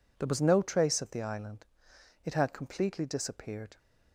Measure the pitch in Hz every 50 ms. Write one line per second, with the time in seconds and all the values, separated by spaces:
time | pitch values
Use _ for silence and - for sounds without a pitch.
0 | _ _ _ _ 143 131 139 127 151 156 180 196 190 - - 185 160 151 - -
1 | 135 - - 117 110 107 107 104 104 107 104 107 - _ _ _ _ _ - -
2 | - _ _ _ _ 160 - 156 143 131 - - 139 - - - 190 196 - -
3 | 156 131 - 131 - - - - - - 107 107 110 - - _ _ _ _ _
4 | _ _